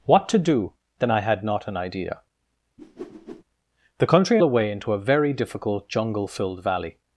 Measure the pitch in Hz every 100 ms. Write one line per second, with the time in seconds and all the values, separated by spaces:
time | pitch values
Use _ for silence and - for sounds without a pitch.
0 | - 180 - 220 165 135 92 _ _ _
1 | 120 110 104 101 110 104 - 92 92 92
2 | 87 - _ _ _ _ _ - - -
3 | - - - - _ _ _ _ _ _
4 | 123 170 190 226 165 120 107 101 117 104
5 | 101 143 147 127 120 104 113 104 - 117
6 | 110 104 101 - 95 92 95 90 82 _
7 | _